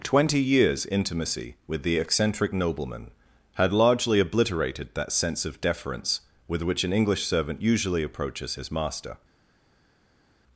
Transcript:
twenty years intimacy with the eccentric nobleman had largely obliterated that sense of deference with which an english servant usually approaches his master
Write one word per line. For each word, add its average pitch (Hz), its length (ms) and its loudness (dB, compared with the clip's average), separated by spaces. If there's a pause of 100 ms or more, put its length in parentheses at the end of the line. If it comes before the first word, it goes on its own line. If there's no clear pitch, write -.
twenty 147 380 2
years 127 460 4
intimacy 82 680 -4 (100)
with 78 160 -4
the 85 140 2
eccentric 101 580 0
nobleman 71 560 -4 (460)
had 92 180 2
largely 117 440 4
obliterated 82 760 0
that - 180 -4
sense - 320 -2
of 76 160 -8
deference - 640 -4 (260)
with 82 140 -2
which 87 240 0
an 90 80 0
english 101 320 2
servant 78 360 -2
usually 98 440 2
approaches 69 500 -6
his - 160 -10
master - 480 -6 (1400)